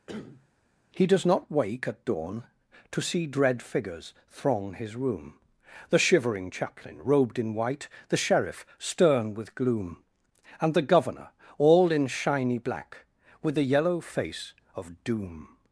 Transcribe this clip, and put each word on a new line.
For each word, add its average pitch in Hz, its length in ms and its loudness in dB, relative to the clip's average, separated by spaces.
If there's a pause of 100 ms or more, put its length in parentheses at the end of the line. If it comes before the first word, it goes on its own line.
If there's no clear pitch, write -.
(960)
He 190 120 4
does 185 180 2
not 175 260 2
wake 127 380 -2
at - 160 -10
dawn 98 400 -4 (460)
to 156 100 -4
see 170 260 -4
Dread 131 360 0
figures 92 500 -8 (160)
throng 101 460 -4
his 110 200 -10
room, 104 440 -6 (500)
The 165 100 4
shivering 110 520 2
Chaplain - 480 -10
robed 127 400 2
in 110 160 -4
white, 120 340 -4 (200)
The 165 100 0
Sheriff 117 480 0 (120)
stern 127 540 2
with 104 220 -12
gloom, 107 500 -2 (560)
And 160 140 0
the 175 80 4
Governor 127 480 2 (260)
all 165 340 6
in 143 180 2
shiny 127 500 -2
black, - 480 -8 (340)
With 151 160 -2
the 151 80 2
yellow 156 380 2
face - 520 -8 (220)
of 85 300 -12
Doom. 90 540 -6 (140)